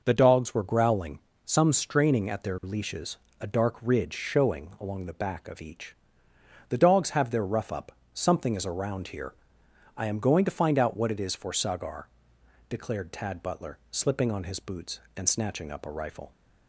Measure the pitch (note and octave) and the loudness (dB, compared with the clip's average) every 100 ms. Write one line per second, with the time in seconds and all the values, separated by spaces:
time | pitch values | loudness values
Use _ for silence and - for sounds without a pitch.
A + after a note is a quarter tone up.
0 | - A#2 B2+ B2+ B2 A#2 F#2 A2+ A#2 G#2 | 4 8 8 8 4 -2 0 4 4 2
1 | D#2+ C#2+ _ _ - - D#3+ C#3+ - D3 | -2 -10 _ _ 0 4 4 4 2 2
2 | D3+ B2+ G2+ G2+ G#2 F#2 F#2 G#2+ G2 F2+ | 4 2 0 -4 -4 -6 -4 -6 -6 -8
3 | - - _ _ G#2+ A#2 A#2 - A2+ B2 | -10 -14 _ _ -2 2 2 0 2 2
4 | D#2 - - C#3+ C3 D2+ D#2+ - G2+ G2 | 2 -8 0 2 2 0 -10 -12 -8 -8
5 | F2+ E2+ G2 F2 - E2+ D#2 - - - | -8 -6 -6 -6 -12 -14 -14 -14 -18 -18
6 | _ _ _ _ _ - - B2 F3 G3 | _ _ _ _ _ -20 -6 4 6 6
7 | D#3 D3+ B2 A2+ G2 G#2+ - D2 - _ | 2 0 0 -2 0 -2 -2 -10 -10 _
8 | _ - - F3 C3 G2+ F2+ F2 G2 G2 | _ -2 2 2 2 -2 -4 -4 -4 -6
9 | E2+ D#2 C2 _ _ _ _ _ - - | -8 -10 -10 _ _ _ _ _ -20 -6
10 | A2 G#2+ B2+ E3 F#3+ - E3 C#3 A#2 G2 | -4 0 4 4 4 0 2 4 2 0
11 | A2+ G#2 F#2+ - F#2+ - G#2+ F2+ E2 D2+ | -2 -2 -4 -6 -6 -4 -2 -4 -6 -10
12 | - _ _ _ _ _ _ A2+ - G#2+ | -16 _ _ _ _ _ _ -10 -6 -6
13 | E2 - G2+ F2 F#2 E2 D#2 C#2+ _ - | -6 -8 -8 -6 -8 -8 -10 -12 _ -2
14 | - C3+ A#2+ G2+ E2 - - F2+ E2 - | -2 0 0 0 -6 -8 -8 -10 -10 -16
15 | _ - F#2 - G#2+ - D#2 C#2+ D2 D2+ | _ -4 -2 0 -4 -6 -10 -10 -8 -8
16 | D#2 - C#2+ _ _ _ | -8 -10 -18 _ _ _